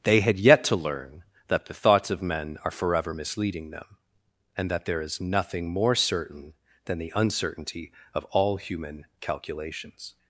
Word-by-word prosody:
They 110 +1 +6
had 105 -1 +2
yet - - +10
to - - +4
learn 70 +3 -7 0.2
that - - -1
the - - -12
thoughts 100 -2 +5
of - - -3
men 80 -4 -4
are - - -1
forever 80 -2 -1
misleading 80 +1 -4
them, 100 +6 -15 0.6
and 95 -2 -3
that 85 -1 -3
there 80 - -2
is 75 -2 -5
nothing 90 -2 -2
more 105 +8 +2
certain 75 -11 0 0.3
than 90 - -4
the 80 0 -8
uncertainty 110 -1 -2 0.2
of - - -3
all 100 0 +1
human 80 -6 -9
calculations. 75 -5 -8
85 Hz, 165 wpm, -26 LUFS, 80-100 Hz, 0.6 s, yet